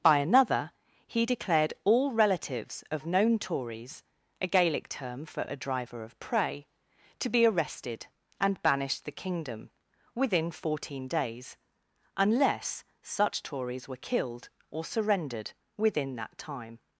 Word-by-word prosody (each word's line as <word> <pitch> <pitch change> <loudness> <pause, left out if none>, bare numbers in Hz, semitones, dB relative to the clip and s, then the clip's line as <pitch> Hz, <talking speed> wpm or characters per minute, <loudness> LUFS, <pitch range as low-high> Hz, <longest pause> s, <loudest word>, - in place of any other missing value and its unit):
By 155 -2 +9
another, 220 - +5 0.3
he 230 -1 +1
declared 165 -11 +2
all 250 +7 +5
relatives 190 - +1
of 155 -1 -4
known 200 +7 +4
Tories, 125 - -5 0.4
a 185 - +1
Gaelic 175 -4 +3
term 130 +2 -7
for - - -4
a - - -5
driver 125 -4 -4
of 110 - -15
prey, 70 +1 -1 0.5
to 250 - -1
be 235 -1 +6
arrested, 160 - 0 0.3
and 195 -1 +1
banished 135 -1 +2
the 150 - -5
kingdom, 155 - -6 0.5
within 190 -11 +2
fourteen 150 -4 -4
days, 125 -5 -3 0.6
unless 220 +8 +3 0.2
such 205 0 0
Tories 130 -3 -5
were 130 -1 -9
killed, 120 - -2 0.2
or 160 +2 -4
surrendered, 170 - -1 0.3
within 150 -12 +1
that 115 - -8
time. 120 -6 -9
155 Hz, 130 wpm, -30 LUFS, 130-205 Hz, 0.6 s, By